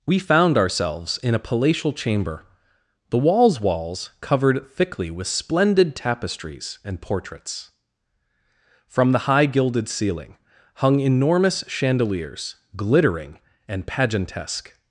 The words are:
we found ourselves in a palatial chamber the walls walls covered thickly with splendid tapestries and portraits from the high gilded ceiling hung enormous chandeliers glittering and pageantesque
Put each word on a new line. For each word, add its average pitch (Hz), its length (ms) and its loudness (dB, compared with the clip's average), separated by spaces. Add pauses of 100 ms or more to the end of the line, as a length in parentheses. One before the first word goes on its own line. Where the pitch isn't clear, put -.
we 190 120 0
found 165 400 2
ourselves 85 600 -2
in 120 160 0
a 107 40 0
palatial 135 540 0
chamber 98 500 -4 (680)
the 120 80 2
walls 175 420 4
walls 85 580 -4
covered 135 460 2
thickly 101 460 -4
with 90 160 -8
splendid 180 680 2
tapestries - 880 -6
and 92 180 -8
portraits - 720 -8 (1160)
from 127 240 2
the 123 180 0
high 143 160 4
gilded 123 420 0
ceiling 85 500 -6 (380)
hung 139 240 2
enormous 143 680 2
chandeliers 107 880 -2 (200)
glittering 98 600 0 (300)
and 95 180 -6
pageantesque - 880 -4 (180)